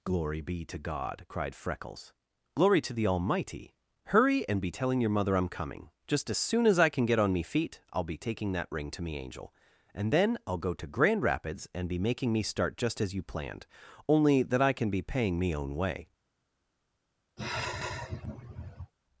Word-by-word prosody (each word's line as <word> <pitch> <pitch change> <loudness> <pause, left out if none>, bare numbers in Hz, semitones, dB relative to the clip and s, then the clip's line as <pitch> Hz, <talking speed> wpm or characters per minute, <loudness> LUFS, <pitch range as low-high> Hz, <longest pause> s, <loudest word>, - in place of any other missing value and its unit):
"Glory 80 -4 -2
be 85 +2 -6
to - - -9
God!" - - -6
cried - - -5
Freckles. - - -9 0.5
"Glory 190 +1 +6
to 125 - -6
the 115 -2 -1
Almighty! 90 -3 -1 0.3
Hurry 265 +7 +5
and 100 - +1
be 95 -2 -3
telling 130 +3 0
your 110 -3 +2
mother 100 -2 +2
I'm 90 -1 +1
coming! - - -9 0.2
Just 145 -2 0
as - - 0
soon 230 0 +2
as 200 -5 +7
I 165 - +9
can 140 -5 0
get 115 -1 +3
on 100 -3 +4
me 85 -2 0
feet 155 - -2
I'll 90 - -2
be 85 -1 -6
taking 105 +1 -4
that 85 - -4
ring 75 -2 -6
to 90 - -8
me 80 -4 -5
Angel, 65 -2 -12 0.4
and 105 +7 -2
then 210 +8 +4
I'll 90 - -2
go 90 +1 -2
to - - -11
Grand - - +4
Rapids - - -2
and 90 0 -5
be 90 - -2
making 120 +5 0
me 110 -1 +2
start - - -1
just 115 -2 -2
as 100 -3 -1
you 95 - -4
planned, - - -9 0.4
only 150 -3 +6
that 125 +1 +1
I 135 0 +6
can 120 -4 -2
be 95 -2 -1
paying 105 -10 -1
me 90 -2 0
own 70 -1 -5
way. - - -3
105 Hz, 190 wpm, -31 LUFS, 90-135 Hz, 0.5 s, I